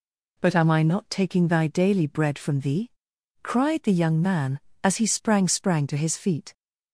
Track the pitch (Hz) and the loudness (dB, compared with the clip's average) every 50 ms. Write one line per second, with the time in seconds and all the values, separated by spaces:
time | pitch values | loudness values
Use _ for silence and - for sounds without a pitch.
0 | _ _ _ _ _ _ _ _ - 180 170 175 160 160 160 160 156 160 170 - | _ _ _ _ _ _ _ _ 0 2 4 4 4 4 4 4 4 2 2 0
1 | - _ - - 190 170 - 185 175 165 170 165 160 156 - - 180 196 208 190 | -4 _ -4 -4 -4 0 2 0 2 2 2 0 0 0 0 0 0 2 2 0
2 | 156 143 _ - 156 147 139 - - - 143 139 135 143 139 180 233 - _ _ | -2 -2 _ -2 -2 -2 -2 -4 -4 -4 -4 -2 -2 -2 -4 -4 -4 -8 _ _
3 | _ _ _ _ _ _ _ _ - - - 240 269 302 320 311 - 220 190 170 | _ _ _ _ _ _ _ _ -12 -4 -2 0 0 0 -2 -2 0 0 0 2
4 | 170 160 160 160 170 190 190 160 139 131 135 143 _ - - _ - 190 - - | 2 0 0 0 0 0 0 -2 -2 -4 -6 -8 _ -18 -18 _ -2 -2 0 0
5 | 226 196 - - _ 226 214 202 190 170 - - - 196 170 156 143 139 151 143 | -2 -2 -2 -2 _ 0 2 2 2 0 -2 -2 -2 0 0 0 0 -2 -2 -4
6 | 156 160 - - - 202 165 131 - - _ _ _ _ _ _ _ _ | -2 -4 -4 -4 -2 -4 -4 -4 -6 -14 _ _ _ _ _ _ _ _